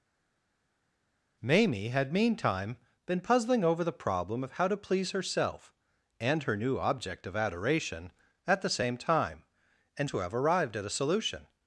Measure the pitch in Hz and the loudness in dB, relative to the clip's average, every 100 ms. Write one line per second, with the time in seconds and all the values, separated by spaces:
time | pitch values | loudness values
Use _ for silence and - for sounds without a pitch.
0 | _ _ _ _ _ _ _ _ _ _ | _ _ _ _ _ _ _ _ _ _
1 | _ _ _ _ 113 175 226 101 110 135 | _ _ _ _ 2 4 4 2 -2 -2
2 | 135 180 233 214 127 95 101 127 _ _ | 0 2 2 2 0 0 -4 -8 _ _
3 | - 180 175 247 226 247 165 165 170 165 | -4 -4 4 2 4 2 4 2 -2 -2
4 | 110 92 87 117 131 - 185 202 - 190 | -2 -2 -2 -4 -6 -2 -2 -2 -2 -2
5 | 185 196 180 - 113 - - _ _ _ | 0 -4 -2 -2 -2 -4 -18 _ _ _
6 | _ _ 117 160 135 104 123 113 98 135 | _ _ 0 2 0 0 0 0 0 -2
7 | 95 87 - 98 107 85 107 156 - 82 | -4 -8 -6 -2 -2 0 0 0 -2 -10
8 | 90 _ _ _ - 190 196 - 123 123 | -12 _ _ _ 0 0 0 -2 -2 -2
9 | - 160 98 76 _ _ _ _ _ - | 0 0 0 -8 _ _ _ _ _ -6
10 | 143 117 90 117 147 180 143 104 101 - | -4 -2 -2 0 2 2 0 -4 -6 -2
11 | 143 202 - 73 73 _ | 0 0 -2 -8 -16 _